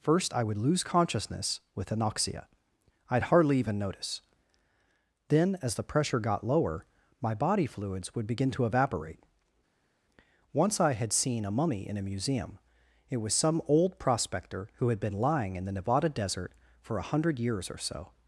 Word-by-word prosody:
First 165 +5 +3
I 120 - +1
would 110 -1 -3
lose 155 - +2
consciousness 170 - 0
with - - -7
anoxia. 110 -1 -1 0.6
I'd 125 -2 +1
hardly 150 -6 +7
even 110 -4 -1
notice. 100 -3 -5 1.1
Then 175 +5 +4
as 125 -3 -1
the - - -4
pressure 145 -3 +1
got 105 -3 -1
lower 125 - +1 0.4
my 110 0 -1
body 185 - +2
fluids 95 -4 -8
would 120 -2 -3
begin 120 +4 0
to 130 -2 0
evaporate. 115 - 0 1.3
Once 190 +7 +3
I 155 -3 +5
had 115 -4 -2
seen 120 -6 +2
a - - -4
mummy 120 - -1
in 100 - -6
a 100 - -5
museum, 100 +1 -3 0.5
it - - -4
was 110 -3 -2
some 160 +4 +4
old 170 +6 +4
prospector 110 -5 -1
who 125 -2 +1
had 115 -4 -1
been 110 -2 -3
lying 110 - 0
in 90 - -6
the 100 - -5
Nevada 120 - +2
desert 95 -8 -4 0.3
for - - -4
a - - -7
hundred 155 -1 +1
years 115 -5 -2
or - - -10
so. - - -6
120 Hz, 170 wpm, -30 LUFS, 100-150 Hz, 1.3 s, hardly